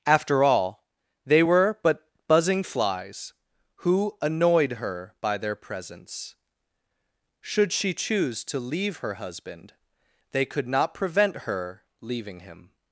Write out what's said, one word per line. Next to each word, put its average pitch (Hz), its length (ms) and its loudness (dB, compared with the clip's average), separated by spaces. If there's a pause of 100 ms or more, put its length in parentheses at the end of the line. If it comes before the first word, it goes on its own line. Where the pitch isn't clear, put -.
After 147 380 4
all, 107 400 2 (420)
they 151 180 6
were 180 420 4
but 156 200 2 (240)
buzzing 170 360 4
flies, 98 720 -4 (480)
who 190 400 0
annoyed 160 520 2
her 95 480 -8
by 104 160 -2
their 104 180 -4
presence. - 800 -14 (1040)
Should 208 300 0
she 190 220 -2
choose 160 520 -2
to 135 140 -4
leave 170 380 -4
her 104 180 -6
husband, 92 580 -12 (580)
they 135 140 0
could 135 220 -6
not 135 260 0
prevent 190 440 0
her 92 460 -6 (180)
leaving 107 400 -8
him. 90 300 -18 (200)